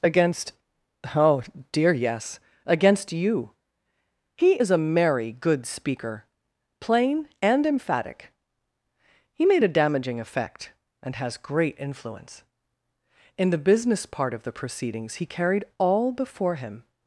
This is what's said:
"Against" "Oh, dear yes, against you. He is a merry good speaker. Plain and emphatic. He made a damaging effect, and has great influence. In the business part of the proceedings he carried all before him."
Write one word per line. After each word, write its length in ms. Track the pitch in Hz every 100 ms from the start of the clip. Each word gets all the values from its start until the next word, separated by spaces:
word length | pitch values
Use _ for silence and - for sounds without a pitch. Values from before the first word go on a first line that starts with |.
"Against" 500 | 175 175 175 175 - _ _ _ _ _ -
"Oh, 280 | 147 156 139 - - -
dear 220 | 156 165
yes, 460 | 143 120 113 - - _ _
against 460 | - 160 196 202 -
you. 400 | 165 190 208 110 _ _ _ _ _ _ _ _
He 240 | - 359 -
is 140 | 214
a 60 | 175
merry 540 | 156 165 170 131 113
good 320 | 120 170 147
speaker. 600 | 117 - - 131 117 107 _ _ _ _ _ _
Plain 500 | - 233 254 302 302 _
and 240 | 196 262
emphatic. 640 | 302 277 - 131 - - - _ _ _ _ _ _ _ _ _ _
He 120 | -
made 180 | 349 370
a 60 | 208
damaging 520 | 160 151 143 127 117
effect, 520 | 113 135 113 - - _ _ _
and 140 | 131 123
has 200 | 127 -
great 420 | - 147 160 -
influence. 680 | 139 135 117 110 - - _ _ _ _ _ _ _ _ _ -
In 140 | 185
the 80 | 170
business 480 | 156 220 240 214 -
part 280 | - 127
of 100 | 131
the 80 | 120
proceedings 640 | - 131 - 123 113 110 -
he 100 | 170
carried 380 | - 175 202 - _
all 340 | 180 202 247
before 440 | 247 262 - 185 160
him." 280 | 120 107 _ _